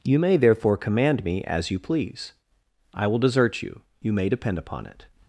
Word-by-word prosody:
You 135 - +3
may 180 +4 +4
therefore 110 -5 +4
command 125 +6 +1
me 90 +3 -4
as 80 +2 -3
you 95 - -3
please. 160 - -5 0.6
I 105 +2 -2
will 115 +3 0
desert 130 -1 +2
you, - - -12 0.2
you 110 - -3
may 95 -2 0
depend 90 -2 -2
upon 80 - -10
it." - - -21
110 Hz, 195 wpm, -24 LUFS, 95-130 Hz, 0.6 s, may